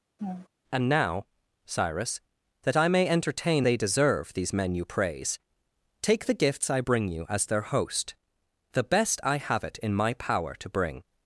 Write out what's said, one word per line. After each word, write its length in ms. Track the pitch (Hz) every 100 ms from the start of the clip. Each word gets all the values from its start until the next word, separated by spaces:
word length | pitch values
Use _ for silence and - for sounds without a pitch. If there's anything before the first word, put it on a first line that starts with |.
| _ _ 196 185 - _ _
And 160 | 131 123
now, 380 | 151 104 90 - _ _ _
Cyrus, 560 | - - 87 80 - - _ _ _ _
that 140 | - 156
I 120 | 165
may 200 | 185 185
entertain 580 | 170 160 - 170 156
they 160 | 123 120
deserve 560 | 104 135 143 87 76
these 200 | - 90
men 200 | 101 92
you 120 | 90 87
praise, 540 | - 92 69 67 - _ _ _ _ _ _
take 240 | - 220 -
the 80 |
gifts 360 | 233 143 - -
I 120 | 135
bring 300 | 123 120 101
you 180 | 82 82
as 180 | 104 -
their 160 | 107
host, 520 | - 135 85 - - - _ _ _ _ _
the 120 | 131
best 360 | 120 185 220 -
I 160 | 131 143
have 260 | - 113
it 140 | 85 -
in 160 | 110
my 180 | 101 107
power 420 | 123 - 107 78
to 140 | - -
bring." 340 | 98 85 64 - _